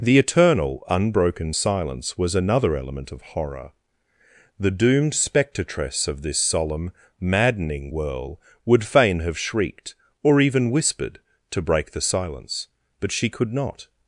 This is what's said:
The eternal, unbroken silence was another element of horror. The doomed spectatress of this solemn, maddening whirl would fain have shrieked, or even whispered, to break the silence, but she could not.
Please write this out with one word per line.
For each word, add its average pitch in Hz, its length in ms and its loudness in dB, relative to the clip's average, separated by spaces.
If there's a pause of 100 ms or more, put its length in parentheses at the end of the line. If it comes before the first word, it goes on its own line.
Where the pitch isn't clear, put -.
The 123 160 6
eternal, 135 720 4
unbroken 90 640 0
silence 78 680 -4
was 90 200 0
another 95 400 2
element 69 340 -8
of - 240 -16
horror. 69 380 -8 (840)
The 98 140 2
doomed 131 420 4
spectatress - 920 -2
of 71 160 -6
this 73 160 -4
solemn, 80 540 -2 (260)
maddening 90 760 0
whirl 71 480 -6 (280)
would 117 180 4
fain 104 360 4
have 82 180 -4
shrieked, - 560 -4 (280)
or 143 200 6
even 127 280 2
whispered, 117 500 -2 (320)
to 92 100 -2
break 78 300 0
the 80 100 -6
silence, - 680 -6 (320)
but 101 120 -4
she - 180 -2
could 113 240 -4
not. 135 320 -6 (220)